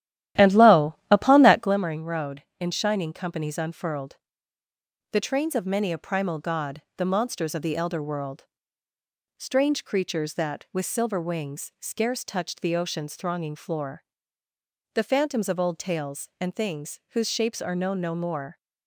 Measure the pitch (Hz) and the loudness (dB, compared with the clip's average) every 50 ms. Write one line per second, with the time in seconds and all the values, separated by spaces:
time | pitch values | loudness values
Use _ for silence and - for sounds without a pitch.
0 | _ _ _ _ _ _ _ - 202 196 190 214 233 226 185 156 147 156 - _ | _ _ _ _ _ _ _ 6 6 8 10 10 10 10 10 8 6 0 -6 _
1 | _ _ 208 202 - 262 269 285 277 214 175 - - 196 196 202 196 165 156 156 | _ _ 2 4 6 8 8 10 10 10 8 6 4 0 0 0 0 -2 -4 -6
2 | 160 165 170 160 147 143 139 143 _ _ _ _ 175 175 - - - 208 214 196 | -6 -6 -4 -4 -4 -6 -8 -12 _ _ _ _ -6 -6 -4 -2 -2 0 0 0
3 | 170 156 156 - 190 170 - 170 156 151 147 - 160 165 165 - - 170 151 143 | -2 -6 -6 -6 -8 -6 -4 -4 -6 -4 -4 -4 -6 -6 -6 -6 -6 -4 -4 -4
4 | 135 139 - _ _ _ _ _ _ _ _ _ _ _ _ _ _ _ _ _ | -8 -10 -14 _ _ _ _ _ _ _ _ _ _ _ _ _ _ _ _ _
5 | _ _ - 208 - - 185 180 302 320 302 233 175 190 196 202 208 180 165 160 | _ _ -4 -4 -2 0 -2 -2 -2 0 -2 -2 -2 0 -2 0 0 -2 -4 -6
6 | - - 196 190 196 185 160 156 - 175 165 160 147 139 139 151 _ _ _ - | -6 -4 -2 -2 -2 -2 -4 -4 -4 -4 -4 -4 -4 -6 -8 -12 _ _ _ -4
7 | 180 185 190 202 240 247 - - 165 156 - 160 147 165 156 - 170 170 165 160 | -2 0 0 0 -2 -4 -4 -6 -6 -4 -4 -4 -4 -4 -2 -2 -2 -4 -4 -4
8 | 147 151 151 143 139 135 135 - _ _ _ _ _ _ _ _ _ _ _ _ | -4 -6 -6 -6 -6 -8 -10 -14 _ _ _ _ _ _ _ _ _ _ _ _
9 | _ _ _ _ _ _ _ _ - - - 262 277 294 294 - - - - 196 | _ _ _ _ _ _ _ _ -12 -2 0 2 2 2 0 -2 -4 -2 -2 -2
10 | 180 - - 165 151 151 - - 160 151 147 - - _ - 185 185 - - 233 | -2 -2 -4 -4 -4 -4 -4 -4 -4 -4 -4 -8 -12 _ -6 -6 -4 -4 -2 -2
11 | 233 233 208 180 165 170 170 160 147 139 139 - - - _ _ - - - - | -2 -2 -2 -4 -4 -4 -4 -4 -6 -8 -8 -10 -12 -14 _ _ -14 -12 -4 -2
12 | 220 240 254 - - - - 190 170 - - - - 170 170 170 175 175 - 165 | -2 -2 -2 -6 -8 -6 -6 -6 -4 -6 -8 -4 -2 -2 0 0 -2 -4 -6 -6
13 | 147 147 - - - 180 175 175 165 151 151 - - - 165 156 143 135 139 - | -8 -8 -10 -6 -6 -4 -4 -4 -4 -6 -8 -10 -6 -6 -4 -4 -4 -8 -10 -14
14 | _ _ _ _ _ _ _ _ _ _ _ _ _ _ _ _ _ _ _ 226 | _ _ _ _ _ _ _ _ _ _ _ _ _ _ _ _ _ _ _ -4
15 | 214 - 262 277 302 294 - 240 190 - 180 180 180 180 170 - - 190 170 160 | -2 0 0 0 0 0 -2 -2 -2 -2 -2 0 0 -2 -2 -4 -4 -4 -4 -4
16 | 147 139 143 - - _ _ _ 185 180 - - 220 202 160 147 147 - - - | -4 -6 -8 -12 -14 _ _ _ -6 -6 -4 -4 -4 -4 -4 -8 -10 -12 -14 -18
17 | _ _ _ 233 226 - - - 220 233 - - - 180 180 175 180 190 196 185 | _ _ _ -2 -2 -2 -2 -2 -2 -2 -2 -6 -6 -4 -2 -2 -2 -2 -2 -4
18 | 175 170 165 170 170 175 165 147 139 139 - _ _ _ _ _ _ | -4 -4 -4 -4 -4 -4 -4 -6 -8 -10 -16 _ _ _ _ _ _